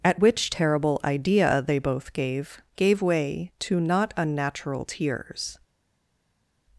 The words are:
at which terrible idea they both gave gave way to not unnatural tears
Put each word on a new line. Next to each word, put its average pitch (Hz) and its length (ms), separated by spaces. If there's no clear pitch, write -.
at 180 180
which 220 300
terrible 151 540
idea 143 580
they 139 180
both 135 340
gave 135 500
gave 196 260
way 160 480
to 175 200
not 180 360
unnatural 143 680
tears - 720